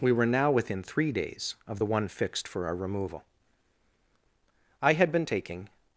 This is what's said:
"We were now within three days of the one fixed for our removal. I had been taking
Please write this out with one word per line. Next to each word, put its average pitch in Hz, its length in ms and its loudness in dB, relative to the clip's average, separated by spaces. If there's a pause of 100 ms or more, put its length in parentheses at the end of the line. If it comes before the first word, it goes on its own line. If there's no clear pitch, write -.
"We 127 100 4
were 117 140 4
now 131 240 4
within 110 320 0
three 151 300 -2
days - 420 -6 (140)
of 104 120 -8
the 107 80 0
one 107 220 0
fixed - 400 -4
for 90 200 -6
our 85 80 -2
removal. 92 500 -6 (1600)
I 147 120 6
had 165 180 4
been 165 160 0
taking 92 440 -6 (260)